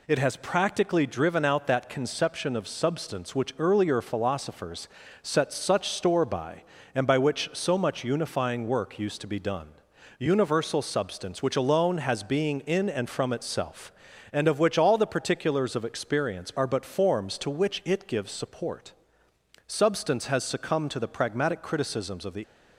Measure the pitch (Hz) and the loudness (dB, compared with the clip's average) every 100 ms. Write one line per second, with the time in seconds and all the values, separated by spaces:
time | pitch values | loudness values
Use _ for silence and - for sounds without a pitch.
0 | - 143 135 - - 175 196 - 202 175 | 0 2 2 -2 -2 0 2 2 2 2
1 | 139 120 165 170 147 143 143 123 - - | 2 2 2 4 2 2 2 0 0 -6
2 | 120 - 165 - 147 117 101 - 160 165 | -6 0 0 0 -2 -2 -4 -2 -2 -2
3 | - 98 87 135 127 - 165 208 175 123 | -8 -10 -4 -4 -4 0 2 4 4 2
4 | - 117 117 139 - - 87 85 - - | 0 0 0 0 -6 -10 -10 -10 -14 -18
5 | - - - - 139 - - 196 - - | -20 -16 0 2 2 -2 2 2 2 0
6 | 175 170 143 92 82 87 - - - 131 | 2 2 2 -2 -6 -14 -20 -20 -6 0
7 | 131 131 143 - - - - 185 170 - | 4 6 4 2 -6 -4 0 2 0 -2
8 | 120 143 156 135 127 120 113 127 98 - | -2 -2 0 0 0 -2 0 0 -2 -4
9 | 104 - 101 101 98 95 76 76 _ _ | -6 -6 -8 -4 -4 -6 -8 -20 _ _
10 | - - 135 202 170 156 156 156 - - | -20 -4 2 2 4 2 2 -2 0 -2
11 | 95 - 95 90 135 143 127 156 175 180 | -4 -8 -10 -2 0 2 4 4 4 0
12 | 135 117 101 139 156 139 147 175 196 139 | -2 -2 0 0 0 -2 -2 0 0 -2
13 | 120 - 127 120 - - 82 - - - | -4 -2 -2 -2 -4 -4 -4 -8 -20 -20
14 | - - - 147 156 143 165 165 170 220 | -20 -20 -6 2 2 4 2 6 4 4
15 | 208 - - 170 165 139 127 123 113 - | 2 0 -2 0 2 0 0 -2 -4 -8
16 | - 147 135 92 90 - 131 131 - - | -2 0 0 -4 -6 -2 0 0 -2 2
17 | 190 123 95 - 147 143 196 - - 190 | 2 2 -2 -6 -6 0 -2 -2 -2 -2
18 | - 113 98 - - - 165 87 - _ | 0 -4 -4 -10 -10 -6 -8 -8 -14 _
19 | _ _ _ _ _ - - - 208 196 | _ _ _ _ _ -20 -12 2 4 4
20 | - 123 - 135 - 135 - 160 147 131 | -2 -2 0 -2 0 -6 -2 -2 0 -4
21 | 113 - 120 110 156 170 - 160 135 117 | -6 0 -2 2 -2 -2 -4 -2 -2 -4
22 | 95 92 98 92 107 _ _ | -6 -8 -8 -8 -10 _ _